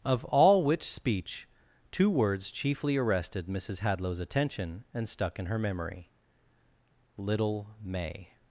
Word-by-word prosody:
Of 130 -3 +1
all 190 +6 +8
which 155 +3 +2
speech, 105 -8 -2 0.4
two 190 +3 +4
words 100 - +2
chiefly 140 +4 -1
arrested 95 -7 0
Missus 95 0 -3
Hadlow's 95 -4 -1
attention 95 - -3
and 115 -2 -3
stuck 95 -4 -1
in 95 - -6
her 110 +5 -2
memory 90 -3 -5 1.1
"little 105 0 -1 0.2
May." 90 -4 -7
105 Hz, 125 wpm, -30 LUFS, 95-125 Hz, 1.1 s, all